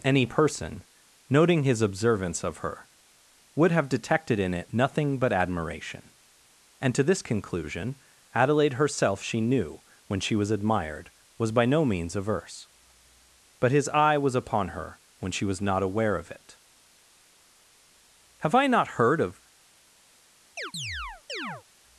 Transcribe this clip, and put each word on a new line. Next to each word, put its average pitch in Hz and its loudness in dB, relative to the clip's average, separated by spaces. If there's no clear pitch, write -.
Any 135 4
person, 113 0
noting 160 4
his 127 2
observance 98 0
of 90 -6
her, - -10
would 165 4
have 156 0
detected 127 0
in 92 0
it 87 -6
nothing 139 0
but 120 0
admiration; 87 -4
and 131 0
to 143 2
this 185 2
conclusion 98 -6
Adelaide 147 2
herself 123 0
she 113 -4
knew 110 -2
when 101 -2
she - -2
was 104 0
admired 98 -2
was 113 -2
by 120 4
no 151 2
means 87 -2
averse. 98 -6
But 123 2
his 139 2
eye 151 4
was 139 0
upon 104 -2
her 80 -12
when 92 -6
she - -4
was 95 -2
not 98 0
aware 101 0
of - -8
it. - -20
"Have 156 0
I 277 4
not 208 2
heard 135 4
of 95 -2